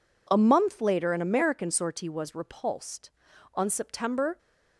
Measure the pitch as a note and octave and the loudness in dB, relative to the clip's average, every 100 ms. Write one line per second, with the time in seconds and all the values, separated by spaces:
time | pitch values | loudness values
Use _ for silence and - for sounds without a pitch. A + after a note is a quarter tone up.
0 | _ _ _ G3+ A3 D4 G4+ - G#3+ F#3 | _ _ _ 4 6 6 4 0 0 0
1 | F3 E3+ F3 A#3+ E4 C#4 F3 - E3+ - | 0 -2 0 0 0 -2 -4 -2 -4 -6
2 | E3+ D#3 D3+ D#3+ E3 - A#3+ - - - | -8 -8 -8 -10 -12 -8 -6 -6 -10 -16
3 | - _ _ - - - G3+ - - - | -18 _ _ -20 -10 -4 -4 -4 -6 -6
4 | A#3 B3+ C#4+ F4+ _ _ _ | -4 -2 -2 -4 _ _ _